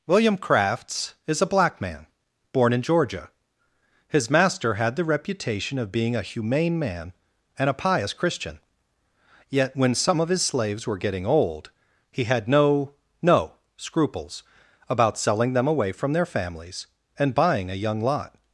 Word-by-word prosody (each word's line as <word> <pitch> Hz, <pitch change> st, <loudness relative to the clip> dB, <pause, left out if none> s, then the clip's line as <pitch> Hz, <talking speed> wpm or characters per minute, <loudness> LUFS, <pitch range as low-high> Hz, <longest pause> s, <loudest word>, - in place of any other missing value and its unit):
William 210 Hz, +5 st, +5 dB
Crafts -, -, 0 dB
is 155 Hz, +3 st, +1 dB
a 195 Hz, 0 st, -2 dB
black 185 Hz, -4 st, +3 dB
man, 80 Hz, -6 st, -9 dB, 0.4 s
born 120 Hz, -2 st, +4 dB
in 120 Hz, -, +1 dB
Georgia. 135 Hz, -, 0 dB, 0.8 s
His 140 Hz, -6 st, 0 dB
master 155 Hz, -8 st, +4 dB
had 115 Hz, +3 st, -1 dB
the 180 Hz, -, -1 dB
reputation 150 Hz, -, -3 dB
of 115 Hz, -6 st, -5 dB
being 115 Hz, +2 st, -1 dB
a 110 Hz, -, -2 dB
humane 140 Hz, -, -1 dB
man 90 Hz, -, -6 dB, 0.4 s
and 135 Hz, +1 st, +1 dB
a 135 Hz, -, 0 dB
pious 185 Hz, +4 st, 0 dB
Christian. 80 Hz, -, -4 dB, 0.9 s
Yet, 135 Hz, -1 st, 0 dB
when 130 Hz, -2 st, +3 dB
some 160 Hz, +7 st, +2 dB
of 165 Hz, -, -1 dB
his 185 Hz, -2 st, +1 dB
slaves 110 Hz, -2 st, -1 dB
were 105 Hz, -4 st, -2 dB
getting 95 Hz, 0 st, -4 dB
old, 110 Hz, -, +1 dB, 0.4 s
he 130 Hz, -1 st, -2 dB
had 120 Hz, -2 st, -1 dB
no 145 Hz, 0 st, +4 dB, 0.3 s
no -, -, +4 dB, 0.2 s
scruples -, -, -4 dB, 0.4 s
about -, -, +2 dB
selling 120 Hz, +3 st, +1 dB
them 125 Hz, +2 st, +1 dB
away 135 Hz, -11 st, +1 dB
from 140 Hz, +8 st, -3 dB
their 175 Hz, +1 st, +2 dB
families, 90 Hz, -, -7 dB, 0.3 s
and 140 Hz, -4 st, 0 dB
buying 95 Hz, -2 st, +2 dB
a 95 Hz, -, -6 dB
young 110 Hz, +2 st, -3 dB
lot. 135 Hz, +5 st, -3 dB
130 Hz, 160 wpm, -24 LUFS, 110-155 Hz, 0.9 s, William